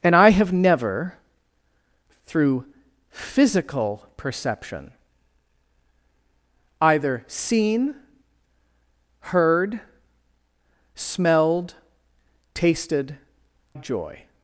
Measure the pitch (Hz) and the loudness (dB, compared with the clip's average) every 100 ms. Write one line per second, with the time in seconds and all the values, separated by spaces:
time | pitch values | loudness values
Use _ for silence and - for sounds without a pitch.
0 | 175 170 208 190 196 180 185 151 113 98 | 4 6 6 6 0 2 2 2 0 -4
1 | 180 - _ _ _ _ _ _ _ _ | -8 -12 _ _ _ _ _ _ _ _
2 | _ _ - 160 143 131 127 _ _ _ | _ _ -6 0 0 0 -6 _ _ _
3 | _ - - - 277 - - 139 107 104 | _ -20 -4 2 2 2 -2 -4 -4 -6
4 | - - 139 - 127 110 - 80 69 _ | -14 -10 -10 -6 -6 -6 -10 -14 -16 _
5 | _ _ _ _ _ _ _ _ _ _ | _ _ _ _ _ _ _ _ _ _
6 | _ _ _ _ _ _ _ _ 160 156 | _ _ _ _ _ _ _ _ 2 2
7 | 139 120 - - - 226 214 226 269 285 | 0 -6 -10 -14 -2 0 0 0 -4 -6
8 | _ _ _ _ _ _ _ _ _ _ | _ _ _ _ _ _ _ _ _ _
9 | _ _ - 180 165 165 196 220 - _ | _ _ -2 2 2 2 0 -8 -16 _
10 | _ _ _ _ _ _ _ _ _ - | _ _ _ _ _ _ _ _ _ -16
11 | - - 170 160 160 170 180 - _ _ | -12 -2 2 4 2 0 -6 -18 _ _
12 | _ _ _ _ _ - 170 160 - 147 | _ _ _ _ _ -2 0 0 -4 -4
13 | 139 143 _ _ _ _ _ - - 110 | -4 -14 _ _ _ _ _ -20 -8 -8
14 | 78 - _ _ | -8 -14 _ _